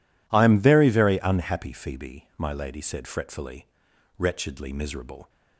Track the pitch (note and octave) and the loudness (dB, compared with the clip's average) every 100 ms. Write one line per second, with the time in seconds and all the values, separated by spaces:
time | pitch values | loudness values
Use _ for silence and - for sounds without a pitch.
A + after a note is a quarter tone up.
0 | _ _ _ G#2+ A2+ G#2 A#2+ D3+ C#3+ A2 | _ _ _ 4 6 6 6 6 6 4
1 | G#2 F#2+ F#2 F#2+ - G2+ C#2 B1+ - B1+ | 2 2 0 -2 -2 -6 -8 -12 -12 -12
2 | C2+ C2+ _ - D2+ C#2+ C#2 C#2+ - D2 | -14 -16 _ -10 -8 -6 -10 -12 -10 -12
3 | B1+ - D2+ - C2+ C2 _ _ _ _ | -10 -10 -10 -12 -12 -14 _ _ _ _
4 | _ _ F2 - - C2+ C#2 C#2 D2 C#2 | _ _ -4 -4 -12 -10 -10 -8 -8 -10
5 | B1+ C2+ F2+ _ _ | -14 -18 -20 _ _